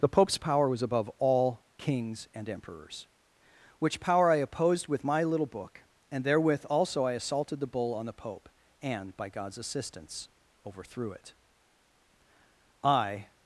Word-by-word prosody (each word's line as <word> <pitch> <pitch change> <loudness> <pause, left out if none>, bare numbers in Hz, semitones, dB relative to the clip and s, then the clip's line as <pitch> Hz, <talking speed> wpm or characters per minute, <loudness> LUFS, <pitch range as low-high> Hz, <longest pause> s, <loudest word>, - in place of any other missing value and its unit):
The 145 - +6
Pope's 195 +7 +5
power 145 -2 +3
was 125 -2 -1
above 120 -4 0
all 130 -3 +3 0.2
Kings 115 -7 -4
and 110 0 -10
Emperors, 110 - -11 0.7
which 155 -1 0
power 180 -1 +6
I 160 - +6
opposed 170 +5 +1
with 140 -4 -2
my 150 +3 +2
little 160 -1 +1
book; 130 - -12 0.3
and 135 -2 -4
therewith 150 +1 +3
also 150 -3 +2
I 125 - +1
assaulted 140 +5 -3
the 140 -2 -4
Bull 120 -1 -2
on 110 +1 -6
the 115 - -11
Pope, - - -11 0.3
and, 105 -9 -6
by 95 - -7
God's 100 +3 -9
assistance, 115 - -7 0.4
overthrew 105 +3 -9
it. - - -17 1.5
I 105 -7 +2
130 Hz, 150 wpm, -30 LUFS, 115-150 Hz, 1.5 s, The